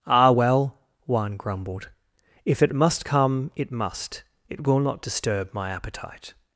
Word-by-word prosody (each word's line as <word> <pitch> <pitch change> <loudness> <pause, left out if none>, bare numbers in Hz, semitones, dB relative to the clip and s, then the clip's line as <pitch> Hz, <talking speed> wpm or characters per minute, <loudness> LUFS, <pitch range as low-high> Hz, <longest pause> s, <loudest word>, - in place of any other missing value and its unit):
"Ah 125 +1 +8
well," 130 +2 +3 0.3
Juan 105 -4 -1
grumbled. 95 -1 -8 0.5
"If - - +1
it 145 - +4
must 160 +3 +2
come, 135 0 +1
it 145 -3 -5
must. 110 -6 -6 0.3
It 150 - -11
will 135 0 +5
not 140 -1 -2
disturb 100 -4 -3
my 95 -2 -5
appetite." 90 - -11
125 Hz, 145 wpm, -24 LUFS, 100-135 Hz, 0.5 s, Ah